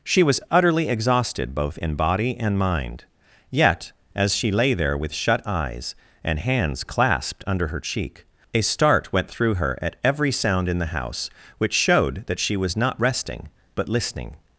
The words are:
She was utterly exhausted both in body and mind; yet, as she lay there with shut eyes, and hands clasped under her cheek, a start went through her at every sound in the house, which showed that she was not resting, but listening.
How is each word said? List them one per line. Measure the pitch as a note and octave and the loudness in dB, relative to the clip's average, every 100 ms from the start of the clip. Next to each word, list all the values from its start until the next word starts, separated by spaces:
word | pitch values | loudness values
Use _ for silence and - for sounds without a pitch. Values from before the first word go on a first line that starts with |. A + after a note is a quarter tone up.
She | - F#3 | 2 4
was | D#3+ C3 - | 4 2 2
utterly | E3+ F3+ D#3+ C#3 | 4 4 2 0
exhausted | A2+ A2 B2 A#2+ - B1 | 0 2 2 0 -4 -4
both | C2+ D2 - | -2 -4 -2
in | D#2+ | -4
body | D2+ D#2+ F#2+ A#2+ A#2+ | 0 0 2 -2 -2
and | A2 G2 | 0 0
mind; | F#2+ E2 A#1+ A#1 - _ _ _ _ | 0 0 -4 -10 -16 _ _ _ _
yet, | C3 C#3+ E2+ - _ _ | 2 4 2 -8 _ _
as | G2+ G2+ | 0 0
she | - A2+ | 2 0
lay | G2+ C3+ | 2 2
there | G2 D2 C#2+ | 2 0 0
with | D#2 | -4
shut | - - A#2 | -2 0 0
eyes, | - F2+ C2+ A#1 - - _ _ | 0 -2 -4 -6 -12 -16 _ _
and | - D#2 | -4 -2
hands | G#2+ C3 D#2+ C2 | 0 0 0 -4
clasped | - - B2 D2 - - - | -6 0 2 2 -4 -8 -4
under | F#2+ D#2+ | -2 -2
her | D#2 | -4
cheek, | - - D2 - _ _ _ | -6 -6 -6 -10 _ _ _
a | A2+ | -2
start | G#2+ - D3+ G#2 - | -2 2 4 4 2
went | F#2 F#2 | -2 -2
through | - A#2 F#2+ | 0 0 2
her | C#2+ B1+ | 0 -2
at | E2+ - | -6 0
every | B2+ C#3+ D3 | -2 0 -2
sound | - A2 F#2 F2+ | 0 0 2 2
in | F2 | 0
the | D#2+ | -2
house, | D#2+ A#1+ A#1 - - - _ | -4 -6 -8 -10 -14 -20 _
which | A2 | -2
showed | - - F3 D2+ C#2 - | 0 4 4 2 -2 -6
that | F2+ | -4
she | - G2+ | -2 0
was | F#2 G#2 | 0 0
not | B2+ - | -2 0
resting, | A#2+ C3 - A#1+ - _ _ - | 0 0 -6 -10 -12 _ _ -6
but | - | -2
listening. | A#2 - - A1+ C2+ _ | -2 -2 -8 -10 -14 _